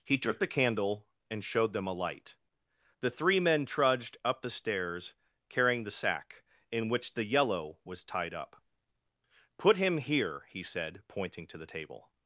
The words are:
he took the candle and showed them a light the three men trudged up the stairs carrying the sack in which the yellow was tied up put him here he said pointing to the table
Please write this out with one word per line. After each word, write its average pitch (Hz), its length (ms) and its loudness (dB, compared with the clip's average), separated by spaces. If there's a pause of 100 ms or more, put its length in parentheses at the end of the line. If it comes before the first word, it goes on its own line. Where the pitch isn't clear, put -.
he 139 140 2
took - 240 0
the 190 80 2
candle 104 600 2 (220)
and 107 140 -6
showed 113 300 2
them 98 140 -2
a 95 60 -4
light 87 420 -6 (640)
the 127 80 0
three 185 300 2
men 160 260 4
trudged 131 580 2
up 127 180 0
the 127 80 -6
stairs 90 640 -4 (360)
carrying 123 340 2
the 104 80 -6
sack - 520 -4 (280)
in 113 180 -2
which 120 240 0
the 117 120 -2
yellow 101 580 0
was 90 200 -12
tied 85 300 -4
up - 280 -10 (960)
put 196 200 6
him 180 200 2
here 120 520 0
he 92 140 -8
said 85 440 -6
pointing 87 400 -8
to - 100 -14
the 80 80 -10
table 73 480 -12 (140)